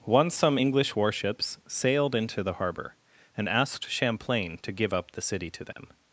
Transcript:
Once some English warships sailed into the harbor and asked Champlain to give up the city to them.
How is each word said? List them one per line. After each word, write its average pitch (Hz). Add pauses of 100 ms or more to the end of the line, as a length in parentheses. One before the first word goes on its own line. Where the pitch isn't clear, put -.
Once 147
some 147
English 135
warships 107 (100)
sailed 139
into 110
the 92
harbor 85 (400)
and 104
asked 120
Champlain 110
to -
give 98
up 90
the -
city 87
to -
them. - (240)